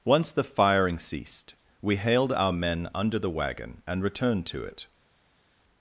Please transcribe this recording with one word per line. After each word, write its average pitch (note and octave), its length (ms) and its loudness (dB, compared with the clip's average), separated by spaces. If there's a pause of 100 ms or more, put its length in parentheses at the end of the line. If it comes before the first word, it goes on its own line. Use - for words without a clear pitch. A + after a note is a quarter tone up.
Once D3+ 280 4
the C#3 120 0
firing G2 540 4
ceased, - 560 -8 (260)
we G2+ 160 2
hailed A#2+ 380 2
our F#2+ 180 2
men F2 440 -2
under G#2+ 240 0
the G2+ 100 -2
wagon C2 560 -6
and F2+ 160 -4
returned G2+ 460 0
to C2 160 -6
it. - 240 -12 (920)